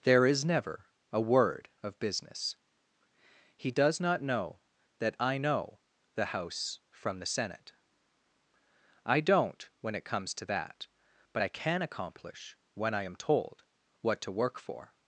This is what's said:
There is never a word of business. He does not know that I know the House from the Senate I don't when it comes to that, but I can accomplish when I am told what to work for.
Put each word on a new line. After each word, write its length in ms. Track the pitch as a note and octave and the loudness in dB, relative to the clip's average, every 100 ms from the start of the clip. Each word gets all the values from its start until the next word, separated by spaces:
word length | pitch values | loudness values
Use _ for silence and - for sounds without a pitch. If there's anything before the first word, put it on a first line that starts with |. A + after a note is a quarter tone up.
There 220 | C3 B2+ | 6 6
is 180 | B2+ C#3 | 6 4
never 420 | D#3 E3 G2+ D#2 - _ _ | 2 0 -2 -12 -16 _ _
a 80 | G#2+ | -2
word 480 | A2+ C3 G#2 C#2 - _ | 4 4 4 0 -14 _
of 160 | G#2 - | -12 -4
business. 560 | G#2+ - - - - - _ _ _ _ _ _ _ - _ | -4 -4 -8 -10 -10 -10 _ _ _ _ _ _ _ -20 _
He 140 | _ C3 | _ -2
does 300 | B2 D3 D#3+ | 4 4 4
not 240 | F3+ F3 | 0 0
know 340 | C3+ A#2+ E2+ - _ _ _ _ | 0 -2 -2 -10 _ _ _ _
that 180 | A2+ - | -2 0
I 180 | B2+ C3+ | 0 0
know 400 | C#3+ C3 - - _ _ _ | 0 0 -2 -12 _ _ _
the 180 | - G2+ | -4 -2
House 460 | F#2+ E2+ - - - _ | -2 -6 -6 -8 -10 _
from 300 | - G#2+ F#2 | -8 -6 -6
the 60 | |
Senate 480 | F#2 - A2 - - _ _ _ _ _ _ _ _ _ _ _ _ _ | -6 -4 -4 -8 -18 _ _ _ _ _ _ _ _ _ _ _ _ _
I 140 | A2+ C#3 | 2 2
don't 500 | D#3+ F#3+ A2 - - _ | 6 4 4 -4 -18 _
when 140 | A2+ | -6
it 100 | G#2 | -6
comes 280 | - G#2+ F#2 | -4 -4 -4
to 100 | - | -10
that, 420 | G#2 G2 D#2 - - _ _ _ _ | -4 -4 -4 -12 -18 _ _ _ _
but 100 | A2 | -2
I 60 | G2 | -2
can 360 | - D#3 F3 | -2 -2 -2
accomplish 760 | E3+ - F2+ - E2+ - - - _ | -4 -6 -8 -8 -16 -16 -20 -20 _
when 200 | - A2 | -4 -2
I 80 | G#2+ | -2
am 120 | F#2+ | -4
told 480 | F2+ - C#3+ - - _ _ _ _ | -8 0 0 0 -14 _ _ _ _
what 200 | A2+ G#2 | -2 -2
to 80 | - | -4
work 280 | G2 B2 - | -2 -2 -4
for. 340 | - A#1+ - _ | -12 -12 -12 _